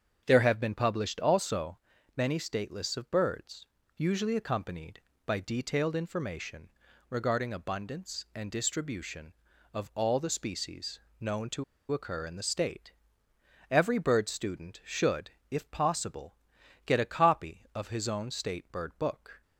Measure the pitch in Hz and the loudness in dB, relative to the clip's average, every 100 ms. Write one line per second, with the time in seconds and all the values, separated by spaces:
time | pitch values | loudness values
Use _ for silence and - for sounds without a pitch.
0 | _ _ - 127 120 107 117 107 120 107 | _ _ 6 8 8 4 0 2 2 2
1 | 104 - 143 190 - 98 78 90 _ _ | -4 0 4 4 2 -4 -4 -10 _ _
2 | _ - 127 160 - 110 104 101 - - | _ -2 -2 -2 -2 -4 -4 -6 -6 -6
3 | 117 180 156 - - - - _ _ - | 0 2 2 -2 -12 -20 -20 _ _ -2
4 | 160 196 214 226 - 113 95 85 80 - | 0 2 0 0 0 -2 -2 -8 -10 -16
5 | _ _ - 104 92 117 - 143 160 160 | _ _ -4 -2 -2 -4 0 0 0 -2
6 | 170 180 123 82 - 78 85 _ _ - | -4 -4 -4 -6 -8 -12 -20 _ _ -20
7 | _ 120 120 117 123 98 - 98 101 156 | _ -2 2 2 0 -4 -4 -4 -4 -8
8 | 185 - - - 104 117 - - 151 101 | -8 -10 -10 -8 -6 -2 -2 -2 -4 -6
9 | - 85 78 _ _ _ _ 107 101 - | -6 -12 -14 _ _ _ _ -8 -6 0
10 | 113 127 160 - 113 90 - 87 - - | 2 2 0 -2 -4 -4 -8 -8 -10 -12
11 | _ _ 110 104 113 - 135 _ - 143 | _ _ -4 -2 -4 -6 -8 _ -4 -4
12 | - 87 82 90 - - 147 - - _ | -2 -6 -6 -6 -4 0 -2 -2 -18 _
13 | _ _ _ _ _ - - 135 185 240 | _ _ _ _ _ -20 4 4 6 2
14 | 160 117 107 - 104 90 85 - - - | 6 4 4 -4 -4 -4 -10 -14 -8 2
15 | 151 78 - _ _ 143 - - 151 170 | 2 2 -6 _ _ -6 -6 0 2 2
16 | 98 - 69 _ _ _ - - - 123 | -6 -8 -14 _ _ _ -20 -20 2 2
17 | 117 - 170 160 80 - - 107 104 117 | 2 6 6 6 -4 -14 -10 -10 -6 -4
18 | 110 104 110 - 107 101 - 92 82 - | -2 -2 -4 -4 -4 -4 -6 -8 -8 -4
19 | 151 - - - _ | -4 -4 -16 -20 _